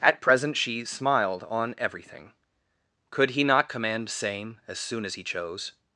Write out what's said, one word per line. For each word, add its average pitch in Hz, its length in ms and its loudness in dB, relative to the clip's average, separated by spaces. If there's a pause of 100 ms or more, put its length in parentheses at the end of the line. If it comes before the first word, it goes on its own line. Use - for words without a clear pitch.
At 156 200 4
present 131 360 4
she 117 280 -4
smiled 110 680 0
on 113 280 -2
everything. 90 540 -8 (800)
Could 135 220 4
he 139 120 0
not 139 280 4
command 113 400 -2
same 107 580 -4
as 95 120 -10
soon 113 260 -4
as 95 100 -6
he 95 80 -12
chose? 87 500 -6 (220)